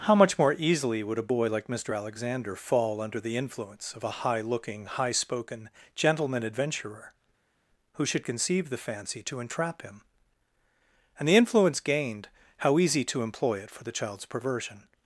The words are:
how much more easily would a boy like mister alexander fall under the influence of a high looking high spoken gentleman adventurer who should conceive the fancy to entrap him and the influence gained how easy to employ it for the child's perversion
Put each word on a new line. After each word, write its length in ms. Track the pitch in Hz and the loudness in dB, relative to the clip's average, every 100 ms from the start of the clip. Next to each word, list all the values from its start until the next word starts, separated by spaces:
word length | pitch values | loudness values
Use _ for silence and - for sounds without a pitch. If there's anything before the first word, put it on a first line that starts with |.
how 100 | - | 6
much 240 | 208 185 - | 8 8 6
more 160 | 143 151 | 2 4
easily 460 | 160 165 135 110 | 2 2 2 -2
would 160 | 104 110 | -2 -4
a 140 | 110 | 0
boy 180 | 123 113 | 2 2
like 180 | 110 - | 0 -4
mister 260 | 120 - | -6 -4
alexander 640 | 104 107 107 120 127 110 | -6 -6 -6 -6 -4 -6
fall 460 | 92 - 123 113 107 | -8 2 2 2 -2
under 180 | 110 110 | -4 -4
the 160 | 110 | -4
influence 580 | 117 135 - 101 104 - | -4 -4 -8 -10 -10 -14
of 80 | 113 | -8
a 180 | 107 - | -8 -2
high 200 | 131 113 | 0 0
looking 440 | 110 120 - 104 | 0 -4 -4 -10
high 260 | 98 - 127 | -8 -2 0
spoken 600 | 113 - 123 113 120 107 _ - | 0 -2 -6 -6 -12 -14 _ -18
gentleman 480 | - 156 156 143 127 | 2 2 4 0 0
adventurer 720 | 113 110 143 - 104 107 - _ _ _ _ _ _ _ _ | -2 -2 -2 -4 -10 -14 -18 _ _ _ _ _ _ _ _
who 120 | - 143 | -4 -2
should 200 | 151 | -2
conceive 460 | - 117 - 185 156 | -4 -4 0 0 -2
the 80 | 123 | -8
fancy 440 | - 104 101 113 | -8 -8 -10 -10
to 160 | - 131 | -10 -10
entrap 420 | 120 - 165 - | -8 -4 -4 -6
him 180 | - 104 _ _ _ _ _ _ _ _ _ _ _ - | -16 -18 _ _ _ _ _ _ _ _ _ _ _ -2
and 80 | 147 | 6
the 80 | 202 | 6
influence 440 | 240 226 185 139 | 8 6 4 2
gained 500 | - 147 135 107 - _ _ _ | 0 0 0 -6 -14 _ _ _
how 220 | 139 151 | 4 6
easy 260 | 180 147 | 4 2
to 180 | 117 135 | 0 -2
employ 360 | 113 - 135 101 | -4 0 0 0
it 120 | 107 | -4
for 140 | - | -12
the 80 | 120 | -10
child's 320 | - 113 101 | -6 -8 -8
perversion 600 | - 123 127 123 - 104 _ _ | -8 -6 -4 -4 -6 -14 _ _